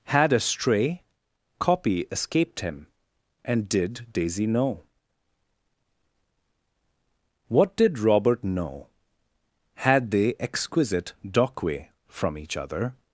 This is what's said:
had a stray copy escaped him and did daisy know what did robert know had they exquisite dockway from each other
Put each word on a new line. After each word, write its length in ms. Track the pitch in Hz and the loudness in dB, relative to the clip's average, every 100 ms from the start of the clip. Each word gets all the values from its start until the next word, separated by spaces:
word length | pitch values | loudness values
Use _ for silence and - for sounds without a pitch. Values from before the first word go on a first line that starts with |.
had 280 | - 143 156 | 2 2 4
a 60 | 123 | 2
stray 640 | - - - 104 131 180 _ _ _ _ _ _ | 0 -2 0 2 0 -4 _ _ _ _ _ _
copy 420 | - 180 - 90 - | 0 0 0 -2 -4
escaped 500 | - - 160 165 - | -8 -2 -2 -2 -4
him 260 | 90 73 76 _ _ _ _ _ | -8 -8 -18 _ _ _ _ _
and 240 | - 120 101 | -4 -2 0
did 380 | 101 90 120 - | -2 -2 -6 -8
daisy 360 | 98 85 90 107 | -4 -4 -2 -2
know 340 | 117 135 90 _ _ _ _ _ _ _ _ _ _ _ _ _ _ _ _ _ _ _ _ _ _ _ _ _ _ _ | 0 -2 -4 _ _ _ _ _ _ _ _ _ _ _ _ _ _ _ _ _ _ _ _ _ _ _ _ _ _ _
what 280 | 117 190 - | 2 2 4
did 240 | 226 135 | 2 4
robert 440 | 107 104 113 120 | 4 4 4 2
know 440 | 98 92 80 69 - _ _ _ _ _ _ _ _ - | -2 -2 -4 -10 -18 _ _ _ _ _ _ _ _ -2
had 360 | 131 135 117 | 2 2 2
they 240 | 101 110 - | 2 2 -2
exquisite 720 | - - - 165 123 90 - - | -8 -6 -4 -2 0 -2 -6 -14
dockway 640 | 98 117 127 - 87 69 - _ _ | -2 2 2 0 -4 -4 -10 _ _
from 300 | - 90 76 | -4 -4 -4
each 180 | 76 - | -8 -8
other 400 | 71 76 123 127 _ | -6 -6 -6 -8 _